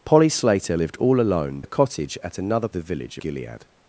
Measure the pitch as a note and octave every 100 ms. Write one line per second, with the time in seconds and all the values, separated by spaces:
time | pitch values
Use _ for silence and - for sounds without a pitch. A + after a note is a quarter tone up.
0 | - D#3 D#3+ - A#2+ G2+ - E2 D#2+ -
1 | B2 C3 A2 F2 C#2+ C#2 C2+ - - -
2 | C#2+ - F2 - F#2+ A2+ A2 F2+ E2 D#2
3 | A#1+ - D#2+ C#2 A#1 A1+ - _